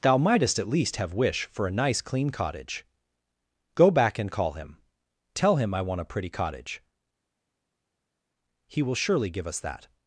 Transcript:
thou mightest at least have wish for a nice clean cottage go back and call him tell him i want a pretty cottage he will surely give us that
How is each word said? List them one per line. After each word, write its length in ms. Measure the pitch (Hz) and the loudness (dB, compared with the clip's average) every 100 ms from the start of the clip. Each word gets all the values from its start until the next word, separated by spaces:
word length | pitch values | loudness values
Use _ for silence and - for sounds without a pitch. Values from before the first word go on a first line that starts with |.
thou 160 | 139 131 | 4 4
mightest 400 | 170 233 131 - | 4 4 2 0
at 100 | 98 | 0
least 280 | 156 123 | 0 -2
have 180 | - 90 | -4 -4
wish 320 | 92 123 - | 0 0 0
for 220 | - - 95 | -8 -4 -2
a 40 | |
nice 300 | 98 139 - | 0 0 -2
clean 300 | - 131 143 | -2 -2 -2
cottage 540 | - 82 76 64 - _ _ _ _ _ _ _ _ _ | -2 -4 -4 -10 -12 _ _ _ _ _ _ _ _ _
go 160 | - 180 | 6 6
back 260 | 156 113 - | 6 2 0
and 140 | 101 | -4
call 220 | - 85 | 0 -2
him 280 | 76 73 - _ _ _ _ _ | -2 -12 -16 _ _ _ _ _
tell 240 | - 190 165 | 0 4 4
him 160 | 107 | 2
i 80 | 95 | 0
want 200 | 92 90 | -2 -4
a 40 | |
pretty 240 | 82 107 90 | -4 -4 -6
cottage 520 | - 85 67 - - _ _ _ _ _ _ _ _ _ _ _ _ _ _ _ _ _ _ _ | -4 -4 -4 -12 -16 _ _ _ _ _ _ _ _ _ _ _ _ _ _ _ _ _ _ _
he 140 | - | -4
will 120 | 127 | -2
surely 360 | 127 - 180 101 | -2 0 0 0
give 160 | 90 82 | -4 -8
us 140 | - | -8
that 280 | - 67 - _ | -8 -10 -16 _